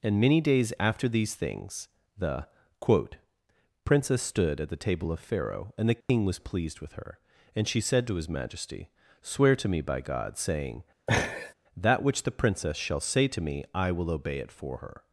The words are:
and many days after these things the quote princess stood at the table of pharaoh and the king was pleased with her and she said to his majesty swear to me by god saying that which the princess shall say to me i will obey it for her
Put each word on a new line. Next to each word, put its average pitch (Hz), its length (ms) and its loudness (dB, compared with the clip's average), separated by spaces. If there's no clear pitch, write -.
and 104 160 4
many 143 220 6
days 131 380 2
after 110 280 2
these 113 280 0
things - 540 -8
the 71 300 -2
quote - 380 2
princess 139 380 2
stood 78 400 0
at 76 80 -4
the 85 60 -6
table 85 360 -2
of 82 80 -4
pharaoh 69 580 -4
and 110 120 2
the 117 60 4
king 117 280 2
was 92 160 0
pleased 82 400 -4
with - 140 -12
her - 260 -14
and 110 120 0
she 113 140 0
said 123 260 2
to 107 80 -2
his 80 140 -4
majesty 67 600 -8
swear 135 360 4
to - 100 -4
me 87 140 2
by 67 200 -4
god 60 360 -6
saying 71 460 -4
that 107 260 4
which 135 220 0
the 131 80 -2
princess 92 460 0
shall 73 220 -4
say 135 280 2
to 120 140 -4
me 71 220 -4
i 92 180 0
will 85 180 0
obey 73 300 -2
it 58 120 -8
for 65 260 -8
her - 240 -14